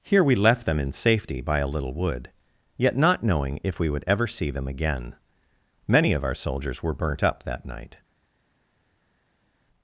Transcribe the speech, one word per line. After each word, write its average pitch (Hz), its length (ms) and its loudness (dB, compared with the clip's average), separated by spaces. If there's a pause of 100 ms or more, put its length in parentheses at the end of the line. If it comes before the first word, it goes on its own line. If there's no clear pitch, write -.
Here 196 200 4
we 139 120 6
left 110 300 4
them 78 140 2
in 69 120 -2
safety 107 500 0
by 73 180 0
a 71 80 0
little 69 260 -4
wood, 71 360 -4 (480)
yet 123 200 0
not 165 260 2
knowing 71 400 0
if - 160 -4
we 82 100 2
would 73 180 -2
ever 104 200 2
see - 220 -4
them 67 180 -6
again. 67 480 -4 (720)
Many 123 260 4
of 71 100 0
our 65 120 -2
soldiers 67 460 -4
were 80 120 -2
burnt 76 300 -2
up - 200 0
that - 220 -8
night. 57 320 -12 (1900)